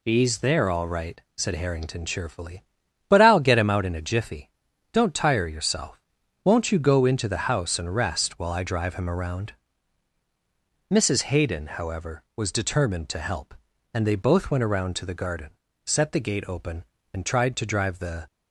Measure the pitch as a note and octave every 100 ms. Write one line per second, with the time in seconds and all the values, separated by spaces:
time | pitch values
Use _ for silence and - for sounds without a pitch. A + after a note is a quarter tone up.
0 | - A#2 B2+ A#2 B2+ D#3+ G2+ E2+ E2+ E2+
1 | E2 - _ - - E2+ F2+ E2 E2 F2+
2 | D#2+ - E2 - E2 F2+ _ _ _ _
3 | _ G3 A3 G3+ C3 A#2+ G#2 G2+ F#2 E2
4 | D#2+ A#2 - D#2 - _ _ _ _ A3+
5 | A#3 - D#3 B2 E2+ D2 - D#2 C#2 -
6 | _ _ _ _ F3+ A#3 - G3 C#3 C#3
7 | B2+ C3 G#2+ F2+ - A2+ F2 - F2 G2+
8 | G#2 D#2+ - - E2+ F2 F2+ F2+ F2 -
9 | F2 F2 F2 F2+ G#2+ - _ _ _ _
10 | _ _ _ _ _ _ _ _ _ G#3
11 | - C3 - C#3+ C#3+ D#2+ D2+ - E2 E2
12 | E2 D#2+ _ - G#2 - G#2+ D3 C3+ F2+
13 | D#2 - E2 E2+ - - _ _ _ A2+
14 | G#2+ G#2 B2 F#3 - C#3 A2+ G2 F#2 F2
15 | F#2+ F2+ F2+ E2+ D#2 _ _ _ - -
16 | D3+ D#3+ G#2+ G2+ F#2+ F2 F2 E2+ - _
17 | _ F#2+ F2 B2+ B2 B2 G#2+ G#2 F#2+ F2+
18 | F2 E2 D#2+ _ _